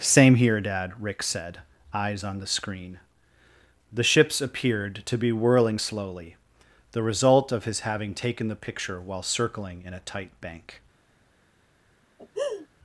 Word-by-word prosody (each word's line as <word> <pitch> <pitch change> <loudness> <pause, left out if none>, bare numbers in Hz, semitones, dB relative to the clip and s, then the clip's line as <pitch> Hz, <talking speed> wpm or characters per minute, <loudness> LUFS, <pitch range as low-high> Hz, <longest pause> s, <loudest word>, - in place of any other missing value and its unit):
"Same 135 -3 +9
here, 120 -3 +4
Dad," 95 -2 -4
Rick 105 -2 -7
said, - - -4 0.3
eyes 105 -1 -3
on 100 -1 -7
the 95 - -12
screen. 90 -3 -4 1.0
The 120 +2 -1
ships 150 +4 +6
appeared 110 -6 -3
to - - -2
be 120 0 0
whirling 115 -1 +3
slowly, 95 -6 -6 0.5
the 115 -1 -3
result 130 +5 +4
of 115 -4 -3
his 110 -3 -3
having 105 -2 -5
taken 120 0 -4
the 105 - -5
picture 90 -2 -8
while 95 0 -9
circling 95 -4 -3
in 90 - -14
a 90 - -12
tight 95 -1 -10
bank. 85 -2 -16
105 Hz, 140 wpm, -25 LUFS, 95-120 Hz, 1.0 s, Same